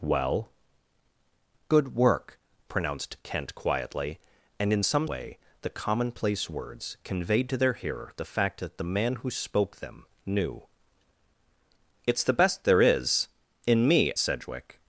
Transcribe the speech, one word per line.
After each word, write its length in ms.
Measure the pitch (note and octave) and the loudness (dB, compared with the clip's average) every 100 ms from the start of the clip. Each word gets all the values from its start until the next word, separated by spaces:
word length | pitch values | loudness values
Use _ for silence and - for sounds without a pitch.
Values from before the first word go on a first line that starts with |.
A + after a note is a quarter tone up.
"Well?" 500 | D#2 C#2+ C2 F2 A2 _ _ _ _ _ _ _ _ _ _ _ _ | 0 0 2 -2 -4 _ _ _ _ _ _ _ _ _ _ _ _
"Good 240 | D3+ C3+ | 4 4
work," 460 | B2+ B2 D#2+ - - _ _ _ | 4 4 4 -2 -20 _ _ _
pronounced 540 | G2+ D#2+ C#2+ - - | -4 -2 -4 -8 -12
Kent 320 | - - C#2+ | -8 -6 -6
quietly, 680 | - E2+ C2+ B1 C#2+ C#2+ - _ _ _ _ | -4 -2 -2 -2 -4 -4 -6 _ _ _ _
and 160 | G#2 | 2
in 100 | G#2 | 2
some 280 | G2 D3 | 2 0
way 340 | D#3 - - - _ _ | -2 -6 -8 -14 _ _
the 80 | - | -8
commonplace 800 | - - A2 A#2+ - G#2 G2+ - | -6 -2 0 0 -2 -2 -2 -4
words 460 | D2+ A#1+ A#1 - - | -6 -8 -10 -12 -14
conveyed 440 | - F#2 F2+ A2 B2+ | -6 -4 0 0 0
to 60 | B2+ | 0
their 180 | C3 | 0
hearer 380 | A#2 E2 C2+ - - | 0 -4 -6 -8 -10
the 80 | |
fact 340 | D#2 - G2 - | -6 -2 -2 -2
that 180 | E2+ - | -10 -6
the 80 | |
man 320 | F2 G2 A#2 A#2+ | -2 0 0 -2
who 140 | C3 | -6
spoke 460 | - - G#2 G2 - | -6 0 0 0 -4
them 300 | B1 A1+ - _ - | -16 -16 -20 _ -2
knew. 400 | G2+ E2 A1+ - _ _ _ _ _ _ _ _ _ _ _ _ _ - | 0 -2 -6 -16 _ _ _ _ _ _ _ _ _ _ _ _ _ -2
"It's 160 | A#2+ | 0
the 80 | - | 0
best 320 | A#2+ F#3+ - | 2 2 2
there 180 | G#2 F#2 | 4 6
is 460 | A#2+ C#2 B1 - - _ _ _ - | 6 4 0 -2 -4 _ _ _ 2
in 180 | A#2 B2 | 4 4
me, 260 | E3 D2+ - | 4 2 -2
Sedgwick. 640 | - C2 - B1+ - - | -4 -4 -6 -10 -12 -20